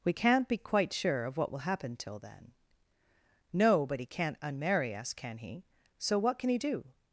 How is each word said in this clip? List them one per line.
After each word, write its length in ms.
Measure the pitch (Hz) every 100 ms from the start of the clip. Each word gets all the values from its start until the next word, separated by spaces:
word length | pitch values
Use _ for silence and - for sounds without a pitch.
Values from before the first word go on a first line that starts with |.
We 100 | 175
can't 360 | 170 233 262 254
be 100 | 233
quite 360 | - 208 185
sure 320 | - 185 135
of 120 | 117 135
what 140 | -
will 160 | 135 151
happen 300 | 190 127 120
till 240 | - 104
then." 320 | 107 101 90 _ _ _ _ _ _ _ _ _ _
"No 320 | 175 220 180
but 140 | 139 135
he 80 | 123
can't 320 | - 160 -
unmarry 540 | 151 139 160 196 127
us, 180 | 101 120
can 260 | - 123 113
he? 260 | 107 123 - _ _ _
So 220 | - 208
what 180 | 226 262
can 120 | 247
he 80 | 247
do? 260 | 294 240 127 _ _